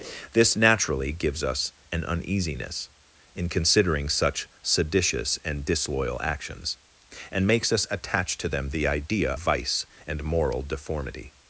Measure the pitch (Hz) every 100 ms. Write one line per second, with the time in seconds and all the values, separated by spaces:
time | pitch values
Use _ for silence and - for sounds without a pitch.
0 | - - - 113 117 110 113 110 - 67
1 | 67 78 76 73 69 62 - - - 82
2 | - 85 - 98 85 65 - - - _
3 | _ _ - - 87 90 82 - 90 73
4 | 69 - 78 - - - - - 80 92
5 | 85 60 55 - 82 73 71 82 - 67
6 | 64 62 78 76 - 50 85 - _ _
7 | _ - - 95 98 113 - 110 - 101
8 | - 95 90 - 85 71 69 78 71 73
9 | 73 110 69 69 85 71 - - - -
10 | - 76 76 82 73 62 69 71 - 78
11 | 64 55 57 _